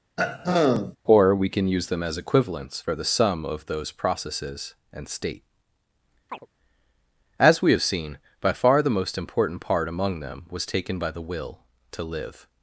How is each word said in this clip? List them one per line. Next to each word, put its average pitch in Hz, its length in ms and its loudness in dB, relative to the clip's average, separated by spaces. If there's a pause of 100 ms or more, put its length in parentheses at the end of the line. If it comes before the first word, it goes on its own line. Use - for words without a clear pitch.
(1080)
Or 101 280 8
we 95 140 0
can 98 200 0
use 92 180 0
them 85 160 -2
as 80 160 -4
equivalents 85 640 0
for 82 180 -4
the 71 80 -8
sum 92 400 0
of 76 220 -6
those - 260 -6
processes - 840 -6 (180)
and 73 160 -12
state. - 360 -8 (2000)
As 156 240 6
we 165 100 6
have 95 100 4
seen, 78 360 -6 (240)
by 95 100 2
far 135 320 2
the 143 60 0
most 95 280 -2
important 90 440 -2
part 82 260 -2
among 90 320 -4
them 69 300 -12
was 87 160 -8
taken 95 340 -4
by 82 120 -4
the 85 100 -10
Will 80 380 -8 (340)
to 87 100 -8
live. 80 460 -10 (140)